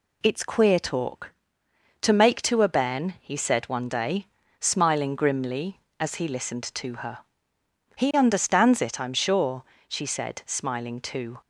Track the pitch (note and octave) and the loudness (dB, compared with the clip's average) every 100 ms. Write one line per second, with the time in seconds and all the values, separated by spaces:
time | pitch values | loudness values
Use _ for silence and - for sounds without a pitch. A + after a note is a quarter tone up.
0 | _ _ A3 - - - G#3+ F3 - B2+ | _ _ 0 0 -4 2 4 4 0 -4
1 | B2 - - _ _ _ _ _ _ _ | -4 -8 -20 _ _ _ _ _ _ _
2 | - G#3 G#3 - - A#3 G3+ D3 B2+ C3 | 2 6 6 4 -2 2 2 2 0 -2
3 | F3+ - - C#3+ - A#2+ - B2 B2 A#2+ | -6 -8 -10 -8 0 0 0 -6 -4 -4
4 | A#2 F#3+ - _ _ _ - G3 E3+ D3+ | -2 -4 -6 _ _ _ -2 2 2 2
5 | C#3 C#3 D3 C3+ B2+ C3 F3 - _ _ | -2 0 0 2 -2 -4 -8 -10 _ _
6 | D#3 - E3 B2+ - B2 - - B2+ A#2+ | -6 -4 -4 -4 -6 -8 -8 -8 -10 -8
7 | A#2+ A#2 _ _ _ _ _ _ _ - | -10 -12 _ _ _ _ _ _ _ -2
8 | C#4 C#4+ B3+ G3 - F#3 A#3+ A#3+ A#2 - | 0 4 4 2 2 4 6 4 0 -4
9 | B2+ B2+ - G3 C#3 C3 _ _ _ - | -6 -4 0 0 0 -4 _ _ _ -8
10 | C#3+ - A#2 - - - C3+ B2 A#2+ A#2+ | -6 -6 -6 -8 -10 -6 -4 -4 -6 -8
11 | - C3+ A#2 B2 | -8 -6 -8 -10